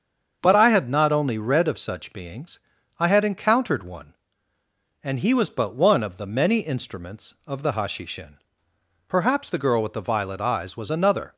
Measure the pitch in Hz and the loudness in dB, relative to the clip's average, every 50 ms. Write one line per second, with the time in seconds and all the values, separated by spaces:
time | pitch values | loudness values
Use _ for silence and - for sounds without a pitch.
0 | _ _ _ _ _ _ _ _ - 175 196 208 220 240 226 196 139 120 131 147 | _ _ _ _ _ _ _ _ 4 4 6 6 6 6 4 2 2 2 2 2
1 | 156 147 151 151 147 135 113 110 107 117 135 160 175 160 117 - - - 95 87 | 4 4 4 2 2 0 -2 -2 0 2 2 2 2 2 -2 -2 -4 -6 -6 -8
2 | - - - 98 90 85 87 117 165 - - - _ _ _ _ _ _ _ _ | -8 -14 -12 -12 -12 -10 -10 -12 -12 -14 -18 -20 _ _ _ _ _ _ _ _
3 | 170 170 196 208 202 208 196 - - 214 220 254 247 - 156 117 98 90 90 78 | 0 4 4 4 2 2 -4 0 2 2 2 2 2 -2 -4 -4 -4 -10 -12 -12
4 | 71 76 _ _ _ _ _ _ _ _ _ _ _ _ _ _ _ _ _ _ | -14 -18 _ _ _ _ _ _ _ _ _ _ _ _ _ _ _ _ _ _
5 | - 139 135 127 131 220 262 254 208 - - - 113 98 101 127 165 208 202 127 | -6 -4 -4 0 0 2 2 2 0 0 0 -2 -2 -2 0 2 4 4 4 4
6 | 110 98 92 95 104 98 107 131 151 190 233 226 - - 131 117 - - - 90 | 0 -2 -6 -8 -8 -4 0 0 2 2 2 0 0 -2 -4 -4 -4 -8 -10 -12
7 | 87 87 104 - - - - _ _ - 139 139 143 151 104 110 101 98 - - | -10 -12 -12 -12 -14 -16 -16 _ _ -10 -10 -4 -4 -2 -2 -2 -4 -4 -6 -8
8 | 87 82 - - 85 73 73 _ _ _ _ _ _ _ _ _ _ _ _ _ | -10 -10 -12 -14 -14 -16 -20 _ _ _ _ _ _ _ _ _ _ _ _ _
9 | _ _ - 185 165 233 277 277 - - - 147 131 131 120 113 110 107 - 113 | _ _ -2 0 2 2 0 0 -2 -6 -6 -2 2 2 2 2 0 -2 -4 -6
10 | 90 - 113 104 101 95 95 92 101 120 120 90 87 92 - - 110 92 156 165 | -2 -2 -2 -2 -2 -4 -4 -4 -2 -2 -2 -2 -4 -8 -10 -10 -6 -4 -2 2
11 | 185 202 190 - 71 - _ | 2 2 2 0 -4 -8 _